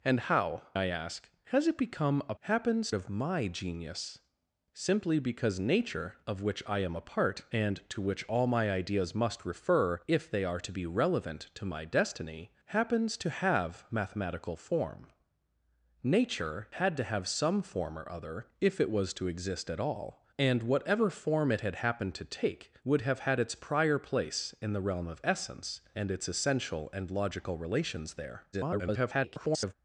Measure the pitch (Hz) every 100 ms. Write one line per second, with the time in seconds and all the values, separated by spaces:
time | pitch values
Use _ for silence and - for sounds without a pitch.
0 | 135 127 - 156 90 78 - 98 95 85
1 | 82 - - _ - 262 320 320 254 -
2 | 147 143 - - - 220 233 226 214 101
3 | 92 101 143 185 101 87 92 85 82 -
4 | - - _ _ _ _ _ - - 202
5 | 175 156 127 120 113 92 101 202 233 82
6 | 85 - - 95 104 95 - 101 92 82
7 | - - 131 - - 117 104 98 - -
8 | 98 95 - 113 127 117 107 95 92 101
9 | 87 104 117 - 90 85 - 170 92 87
10 | - 156 - 104 92 87 - 92 85 90
11 | 160 151 87 78 - - 98 78 80 147
12 | 208 - 80 80 85 _ - 208 233 233
13 | 220 - 165 - 190 131 82 87 - 113
14 | 95 104 90 82 - 82 - 170 87 -
15 | 117 _ _ _ _ _ _ _ _ _
16 | 120 196 247 - 80 82 107 - 185 143
17 | 104 107 90 - 151 202 - 92 78 80
18 | - 87 80 87 - _ 196 - 143 107
19 | 92 - 90 87 92 90 - 82 135 107
20 | - - _ - 135 123 113 135 - 208
21 | 214 - - 156 147 107 104 87 117 117
22 | 95 - - - 226 - - - 123 143
23 | 123 131 - 131 113 - - 147 156 143
24 | - 131 80 - - - 107 104 98 90
25 | 85 78 151 185 - - - - _ -
26 | 101 92 - - 143 135 - 80 76 98
27 | 92 98 101 - - 82 82 123 165 87
28 | 78 - 71 62 - 98 139 135 107 107
29 | 123 139 135 - 151 156 98 -